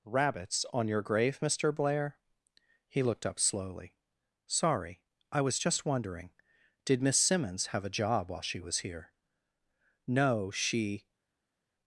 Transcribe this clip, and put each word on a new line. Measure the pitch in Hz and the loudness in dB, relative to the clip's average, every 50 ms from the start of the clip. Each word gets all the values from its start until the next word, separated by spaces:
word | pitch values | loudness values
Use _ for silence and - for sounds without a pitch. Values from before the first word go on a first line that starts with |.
| _ | _
"Rabbits | 107 110 131 147 143 120 90 90 - - - - - - | 0 2 4 4 2 0 -2 -6 -4 -4 -4 -4 -2 -2
on | 127 110 | 0 0
your | 107 107 107 101 | 2 0 0 0
grave, | - 110 107 117 131 139 - 151 | 2 2 4 4 2 0 -2 -2
Mister | 151 - - - 151 | -2 0 0 0 0
Blair?" | 147 151 143 143 143 147 143 143 - _ _ _ _ _ _ _ _ _ _ _ _ _ _ | 0 2 0 0 0 0 -2 -4 -6 _ _ _ _ _ _ _ _ _ _ _ _ _ _
He | _ - 139 127 | _ 0 2 2
looked | 123 107 - - | 2 0 0 -4
up | 101 92 - | -6 -2 0
slowly. | - - - 101 95 95 90 87 87 92 _ _ _ _ _ _ _ _ _ _ _ | 0 0 0 0 -6 -6 -8 -10 -12 -16 _ _ _ _ _ _ _ _ _ _ _
"Sorry. | - - - - 165 143 104 87 85 87 _ _ _ _ _ _ _ | -4 -2 2 2 2 2 0 -2 -6 -12 _ _ _ _ _ _ _
I | - 147 | 0 0
was | 139 135 120 | 2 2 0
just | - - 175 - - - | 0 0 0 -2 0 0
wondering. | 156 139 127 110 95 90 85 90 87 _ _ _ _ _ _ _ _ _ _ _ | 0 -2 0 -2 -4 -8 -10 -12 -16 _ _ _ _ _ _ _ _ _ _ _
Did | - 135 123 | 2 2 4
Miss | 131 135 127 | 4 2 4
Simmons | - - - 185 180 139 92 90 95 - | 4 4 4 2 2 0 -4 -4 -6 -6
have | - - 104 95 | -2 -2 -4 -4
a | 101 95 | -4 -2
job | - 107 104 120 107 87 90 | -2 0 2 0 0 0 -4
while | 90 82 | -8 -8
she | - - - 95 | -8 -8 -8 -8
was | 87 87 - | -6 -4 -4
here?" | - - 101 85 82 80 - _ _ _ _ _ _ _ _ _ _ _ _ _ _ _ _ _ _ _ | -4 -4 -6 -10 -10 -14 -16 _ _ _ _ _ _ _ _ _ _ _ _ _ _ _ _ _ _ _
"No, | - 123 135 143 135 120 110 95 95 | 0 2 4 4 4 4 2 -2 -4
she | 98 - - - - 117 110 101 101 101 _ _ _ _ _ _ _ _ _ _ _ _ _ _ _ _ _ | -4 -4 -2 0 0 0 0 0 -2 -6 _ _ _ _ _ _ _ _ _ _ _ _ _ _ _ _ _